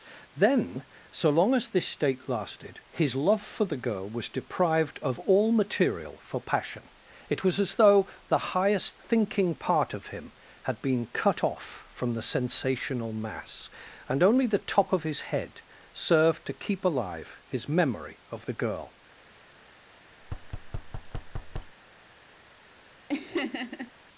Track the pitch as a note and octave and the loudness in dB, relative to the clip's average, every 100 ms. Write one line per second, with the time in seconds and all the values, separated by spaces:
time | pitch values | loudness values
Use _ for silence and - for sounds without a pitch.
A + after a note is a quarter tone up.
0 | - - - C#3 G#3 C#4 G#3 G2+ - - | -20 -20 -16 2 4 4 0 -6 -10 -20
1 | - - E3 D3 G3+ C4 - F3+ - - | -16 0 4 4 4 2 2 -2 -2 0
2 | C#3+ C3 - A#2 F#2+ - - - - - | 0 0 -4 -4 -4 -10 -14 -16 -16 -2
3 | D3 B2+ D#3 G#3 - - G3 C3+ A#2+ G2 | 0 2 2 2 0 -4 -2 0 -2 -4
4 | G2+ A2+ - C3+ - - F3 D#3+ D3+ - | -4 -6 -4 -6 -6 0 2 4 0 -2
5 | C#3+ B2 B3+ G3 A3 A3+ G3+ - D#3+ F2+ | -4 -2 2 4 4 2 0 2 2 0
6 | D2+ C#2+ - B2 - C3 - G#2+ - - | -8 -12 -6 -6 0 -2 -2 -14 -16 -20
7 | - - - - F#3+ E3+ G3 - G#3 G3+ | -20 -20 -6 0 0 2 -2 6 8 8
8 | F#3+ - - D#3 - F#3 G3 G#3 - - | 4 -10 -2 0 2 0 2 2 -2 -10
9 | - A3+ G#3 - F3+ D#3 - E3 C3+ G2+ | 0 2 2 2 0 0 2 2 2 -4
10 | - F#2 D#2+ - - - - A#2 C#3 B2+ | -8 -10 -12 -18 -20 -8 -6 -2 0 0
11 | A#2 - G#3 F3 D3 - - - - - | 0 2 2 2 -2 -2 -12 -14 -18 -4
12 | B2 A#2 - C#3 B2 - C3+ C3 - B2+ | -2 -2 -2 -2 -2 -2 -2 -2 -4 -4
13 | A2+ A2 A2 D#2+ - - - - - - | -4 -4 -6 -8 -10 -12 -14 -16 -18 -18
14 | - C#3 F3+ B3+ B3 G3+ - - F#3 F3 | -4 4 4 4 2 0 2 2 2 0
15 | D#3 D3 - C#3 F2 - - - - - | 0 -6 -2 -4 -4 -12 -20 -20 -18 -8
16 | - D#3+ D#3+ D#3 - - - F#3+ F#3 C#3 | 4 6 6 4 -6 -8 -4 0 0 0
17 | F#2+ E2 - - - B2 - D#3+ D#3 F#2 | -2 -6 -10 -18 -8 -6 0 2 2 0
18 | D2+ - - A2+ - A#2+ A#2 F2+ D2 - | -8 -16 -12 -10 -8 -4 -2 -4 -8 -16
19 | - - - - - - - - - - | -20 -20 -20 -20 -20 -20 -20 -20 -20 -20
20 | - - - - - - - - - - | -20 -20 -14 -14 -12 -14 -10 -12 -10 -14
21 | - - - - - - - - - - | -10 -12 -10 -12 -10 -12 -12 -20 -20 -20
22 | - - - - - - - - - - | -20 -20 -20 -20 -20 -20 -20 -20 -20 -20
23 | - - - D4+ C4 A#3 A#3+ - B3 - | -6 -6 -4 -4 -4 -6 -10 -10 -14 -14
24 | - | -20